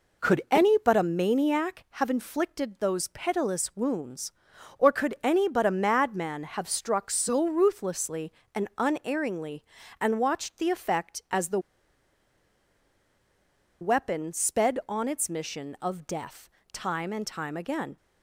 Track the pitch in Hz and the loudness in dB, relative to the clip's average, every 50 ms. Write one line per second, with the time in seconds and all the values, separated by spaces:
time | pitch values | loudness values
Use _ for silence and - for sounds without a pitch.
0 | _ _ _ _ - - 190 - - _ 254 302 349 415 427 415 - 240 226 208 | _ _ _ _ 2 2 2 2 4 _ 6 6 8 8 6 6 6 4 4 4
1 | 175 170 170 175 180 196 233 269 285 302 294 302 320 370 381 - _ _ - - | 4 2 2 2 2 2 4 4 4 2 2 2 0 -2 -6 -10 _ _ -4 -4
2 | 277 240 262 240 - - - 285 349 - _ - 277 226 196 _ 208 190 185 180 | -2 0 0 -2 -4 -4 -2 -2 -2 -2 _ -6 -6 -6 -4 _ 0 0 0 0
3 | - - _ - - 349 359 359 294 202 185 170 - - _ 196 233 285 254 170 | -4 -6 _ -6 -4 -2 0 0 0 0 -2 -2 -4 -6 _ -2 -2 -2 0 -2
4 | 143 123 127 - - - _ _ _ _ - - - - - _ 254 277 277 - | -6 -8 -10 -12 -12 -12 _ _ _ _ -20 -20 -20 -20 0 _ 4 4 6 4
5 | 277 277 - - - 254 320 381 403 381 254 233 220 202 190 185 196 202 226 247 | -2 -2 -4 -2 0 2 4 4 2 2 2 2 2 2 2 2 2 2 4 2
6 | 277 254 214 185 165 160 151 151 151 - - - 180 - - - - 226 220 196 | 2 0 0 -4 -4 -4 -6 -8 -8 -8 -8 -8 -6 -4 -6 -6 -2 -2 -2 -2
7 | - - - - - 226 240 269 330 339 311 330 370 403 403 - 208 185 175 - | -2 -4 -4 -2 0 0 2 2 2 0 2 4 4 4 4 0 -6 -6 -4 -4
8 | - - 160 160 156 160 _ _ _ _ _ - 202 - _ - 233 285 302 - | -6 -6 -6 -8 -8 -8 _ _ _ _ _ -4 -4 -4 _ -2 0 0 0 -2
9 | - 233 277 311 302 247 190 165 156 151 147 151 _ _ - - - - - _ | -4 -4 -4 -2 -2 -4 -4 -6 -6 -8 -10 -12 _ _ -20 -20 -20 -20 -10 _
10 | - 220 220 220 240 269 311 - - - _ - 330 339 370 - - - 180 165 | 0 0 2 2 2 0 0 -2 -6 -12 _ -2 -2 -2 -2 -2 0 -2 -2 -2
11 | 170 _ - - _ _ - 190 175 165 196 196 - _ _ _ _ _ _ _ | -2 _ -14 -16 _ _ -2 -2 0 0 -2 -4 -4 _ _ _ _ _ _ _
12 | _ _ _ _ _ _ _ _ _ _ _ _ _ _ _ _ _ _ _ _ | _ _ _ _ _ _ _ _ _ _ _ _ _ _ _ _ _ _ _ _
13 | _ _ _ _ _ _ _ _ _ _ _ _ _ _ _ _ 175 175 233 269 | _ _ _ _ _ _ _ _ _ _ _ _ _ _ _ _ 0 2 2 2
14 | - - 180 156 156 160 175 - - - _ - 208 247 262 254 - - 208 220 | 2 -2 -4 -4 -4 -6 -4 -2 -2 0 _ 4 2 4 2 0 -6 -4 -4 -2
15 | 226 262 302 - - - 165 156 156 - - 156 139 143 143 - - 185 185 175 | -2 -2 -2 -2 -2 -2 -2 -6 -6 -6 -8 -10 -10 -10 -12 -6 -6 -6 -6 -6
16 | 151 - 180 156 139 - - - - _ _ _ _ _ - - - 190 170 165 | -8 -8 -8 -8 -8 -10 -16 -20 -20 _ _ _ _ _ -16 -6 -4 -4 -4 -2
17 | 165 185 214 214 214 - - 165 156 147 151 165 175 262 294 320 190 135 147 _ | -4 -6 -6 -6 -8 -8 -6 -8 -6 -6 -6 -6 -6 -4 -4 -4 -4 -6 -10 _
18 | _ _ _ _ | _ _ _ _